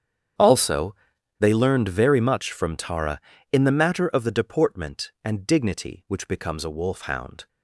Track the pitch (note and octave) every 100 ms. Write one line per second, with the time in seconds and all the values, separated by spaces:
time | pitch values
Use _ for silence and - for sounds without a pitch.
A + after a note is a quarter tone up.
0 | _ _ _ - G#3 C#3 - D2 F2+ -
1 | _ _ _ _ G#2+ A2 C3 C3+ G2+ F2+
2 | B2+ C#3 A#2+ B2 - - E2+ D#2 - E2+
3 | D#2 D2 _ _ _ C3 C3+ C#3+ E3 F3+
4 | F3+ C3 A2+ G#2+ A2+ - D#3+ F#2+ D2+ C#2+
5 | - _ A2 G#2+ F#2+ D#3+ A2 E2+ C2 -
6 | _ G2 - F#2 E2+ D#2 D#2+ D#2 F2+ -
7 | - C2 B1 - - _